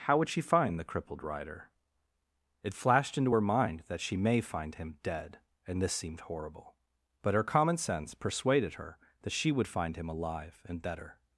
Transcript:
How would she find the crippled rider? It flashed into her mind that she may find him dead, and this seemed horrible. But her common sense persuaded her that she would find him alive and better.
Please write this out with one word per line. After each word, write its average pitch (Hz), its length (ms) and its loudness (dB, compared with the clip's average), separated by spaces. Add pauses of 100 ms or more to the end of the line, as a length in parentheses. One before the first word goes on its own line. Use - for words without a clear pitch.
How 147 120 6
would 156 120 2
she - 120 -2
find 139 380 4
the 82 40 -6
crippled - 380 -6
rider? 76 480 -8 (920)
It 101 100 -4
flashed 131 460 2
into 127 160 4
her 110 80 6
mind 101 460 2
that 85 120 -6
she - 160 -4
may 110 240 4
find 78 360 -6
him 78 280 -8
dead, 80 360 -6 (280)
and 92 140 0
this 92 120 2
seemed 80 280 -6
horrible. 78 560 -10 (440)
But 101 120 2
her 107 100 6
common 156 320 4
sense 82 380 -4
persuaded 127 640 0
her 80 220 -12 (260)
that - 100 -6
she - 180 0
would 127 160 2
find 82 300 -2
him 82 100 -6
alive 80 580 -6
and 87 160 -8
better. 80 380 -8 (180)